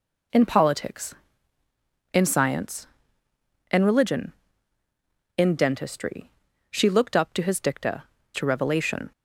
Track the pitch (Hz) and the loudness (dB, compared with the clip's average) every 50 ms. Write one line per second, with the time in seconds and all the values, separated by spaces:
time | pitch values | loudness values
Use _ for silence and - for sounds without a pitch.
0 | _ _ _ _ _ _ - 240 240 - - 202 160 151 147 - - - - - | _ _ _ _ _ _ 2 2 2 4 4 4 4 4 2 -2 -8 -12 -12 -12
1 | - - - _ _ _ _ _ _ _ _ _ _ _ _ _ _ _ _ _ | -14 -14 -16 _ _ _ _ _ _ _ _ _ _ _ _ _ _ _ _ _
2 | _ _ - 180 185 175 - 143 135 131 135 156 208 - - - - _ _ _ | _ _ 2 2 2 4 2 2 0 0 0 -4 -6 -8 -12 -16 -16 _ _ _
3 | _ _ _ _ _ _ _ _ _ _ _ _ _ _ - 180 190 202 220 269 | _ _ _ _ _ _ _ _ _ _ _ _ _ _ 2 2 2 4 4 2
4 | 262 - 151 - - - - _ _ _ _ _ _ _ _ _ _ _ _ _ | 2 0 -2 -6 -6 -12 -18 _ _ _ _ _ _ _ _ _ _ _ _ _
5 | _ _ _ _ _ _ _ - 180 180 170 143 151 135 135 - - 147 - - | _ _ _ _ _ _ _ 0 0 0 2 0 0 0 0 -4 -8 -12 -10 -10
6 | - - - - - _ _ _ _ _ _ _ _ _ - - - 208 185 214 | -10 -10 -10 -12 -18 _ _ _ _ _ _ _ _ _ -2 0 2 4 4 2
7 | 247 - - 170 160 _ _ - 170 190 185 - - 143 - - - 110 - - | 0 2 0 0 0 _ _ -4 -2 -2 -4 -2 -2 -4 -4 -2 -6 -6 -6 -6
8 | - _ _ _ _ _ - - - 139 131 131 139 139 156 160 156 - - - | -14 _ _ _ _ _ -10 -4 -2 -2 -2 0 -2 -2 -2 -2 -2 -4 -6 -8
9 | - - _ _ | -10 -14 _ _